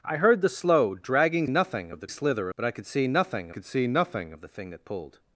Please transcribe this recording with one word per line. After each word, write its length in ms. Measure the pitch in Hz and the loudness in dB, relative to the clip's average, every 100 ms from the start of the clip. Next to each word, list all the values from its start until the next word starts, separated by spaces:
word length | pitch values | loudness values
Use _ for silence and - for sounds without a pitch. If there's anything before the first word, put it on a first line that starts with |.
I 140 | - 156 | -4 4
heard 240 | 208 233 | 4 6
the 80 | 185 | 2
slow, 460 | - 175 160 110 | 0 4 4 4
dragging 520 | 92 - 135 160 165 147 | 0 0 2 4 2 0
nothing 440 | 143 185 107 85 | 0 0 -4 -8
of 100 | 78 | -12
the 80 | 98 | -14
slither; 420 | - 143 113 92 92 | -2 0 0 -2 -4
but 80 | |
I 60 | 117 | -6
could 160 | 117 101 | -6 -6
see 200 | 143 127 | -2 2
nothing 440 | 147 185 104 85 | 0 0 -4 -8
could 160 | 85 - | -14 -4
see 220 | 131 123 | -2 0
nothing 460 | 139 170 107 82 | 0 0 -4 -8
of 80 | 80 | -14
the 80 | 80 | -16
thing 220 | - 92 | -14 -12
that 140 | 85 | -14
pulled. 360 | - 101 73 _ _ | -10 -10 -10 _ _